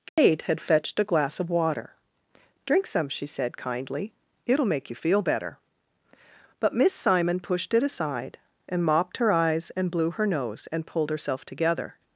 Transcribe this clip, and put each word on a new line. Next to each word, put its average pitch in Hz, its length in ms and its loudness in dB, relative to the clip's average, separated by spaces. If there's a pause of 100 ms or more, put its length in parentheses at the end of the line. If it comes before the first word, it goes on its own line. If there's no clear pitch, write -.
Kate 180 380 4
had 170 160 -2
fetched - 400 0
a 208 40 2
glass 151 360 0
of 170 100 -4
water. 160 460 -2 (680)
'Drink 381 220 2
some,' 151 220 -2
she - 180 -6
said 131 300 -4
kindly. 135 560 -6 (320)
'It'll 269 200 2
make 156 240 0
you 117 60 -6
feel 185 260 0
better.' 113 380 -4 (1000)
But - 140 0
Miss 269 200 4
Simon 180 460 2
pushed 180 340 -2
it 233 100 4
aside 143 540 -4 (300)
and 175 160 -2
mopped 165 340 0
her 226 140 2
eyes 165 440 0
and 185 160 0
blew 165 200 0
her 214 140 -2
nose 135 460 -2
and 160 160 -6
pulled 156 220 -2
herself 151 360 -4
together. 160 500 2 (200)